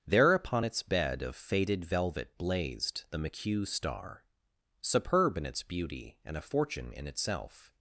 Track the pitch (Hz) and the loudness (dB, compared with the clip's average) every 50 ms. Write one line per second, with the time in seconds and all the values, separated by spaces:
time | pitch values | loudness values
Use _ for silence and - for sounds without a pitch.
0 | _ - 95 107 135 165 190 180 - - 127 117 113 117 - - - - 95 90 | _ 6 6 8 8 8 6 4 2 0 0 0 0 0 -2 -6 -2 0 2 2
1 | 80 67 64 64 65 64 62 - - - 101 98 98 95 101 92 85 80 92 87 | 2 2 0 -2 -4 -6 -6 -8 -4 0 2 2 4 2 2 0 0 0 0 2
2 | 90 90 78 78 - - _ _ 87 90 92 92 82 67 60 53 - - _ - | 2 0 -2 -4 -8 -8 _ _ 0 0 2 2 0 -2 -4 -4 -6 -6 _ -8
3 | - _ - 78 78 76 - - - 107 104 104 98 - - - - 78 58 50 | -10 _ -4 -4 -4 -4 -6 -4 -2 -2 0 0 -2 -2 -4 -4 -2 -4 -4 -4
4 | 95 - - - _ _ _ _ _ _ _ _ _ _ _ _ - - - 123 | -8 -12 -14 -16 _ _ _ _ _ _ _ _ _ _ _ _ -6 0 0 0
5 | - - - 185 185 151 85 85 76 67 - - - - 87 87 85 73 67 64 | 2 4 4 4 4 4 2 0 -4 -4 -6 -8 -8 -4 -4 -4 -2 -4 -6 -10
6 | 58 - - _ _ - 78 78 - - - 143 151 - - 69 62 62 - - | -10 -14 -18 _ _ -8 -8 -6 -6 -2 0 0 0 0 -4 -8 -8 -8 -10 -8
7 | 71 73 69 - - 110 101 67 52 - - - - - _ _ | -8 -6 -6 -4 -4 -2 -4 -4 -6 -12 -16 -20 -20 -20 _ _